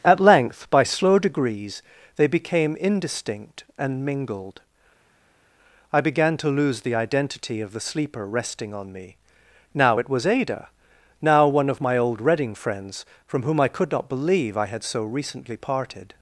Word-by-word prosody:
At 180 +1 +7
length, 190 - +6
by 140 -3 +7
slow 190 +9 +4
degrees, 120 - -3 0.3
they 150 - +5
became 165 -1 0
indistinct 170 - -4
and 135 -1 -4
mingled. 110 -9 -7 1.3
I 150 - +5
began 160 +1 +2
to 150 0 -1
lose 140 -5 0
the 120 -2 -3
identity 130 0 -2
of 105 -2 -10
the 110 - -9
sleeper 145 -5 -5
resting 115 0 -6
on 100 -1 -11
me. 95 0 -17 0.6
Now - - +5
it 120 - -3
was 135 +5 -1
Ada, 230 +3 0 0.5
now 150 -1 +6
one 145 -1 +2
of 135 - -3
my 125 -2 +1
old 120 -2 0
Reading 145 -5 +1
friends 100 -1 -8 0.2
from - - -4
whom 155 -1 +1
I 135 - +4
could 185 - -3
not - - -3
believe 135 - 0
I 105 0 0
had 110 +1 -9
so - - -3
recently 120 0 -7
parted. 115 -7 -6
135 Hz, 165 wpm, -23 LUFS, 110-155 Hz, 1.3 s, At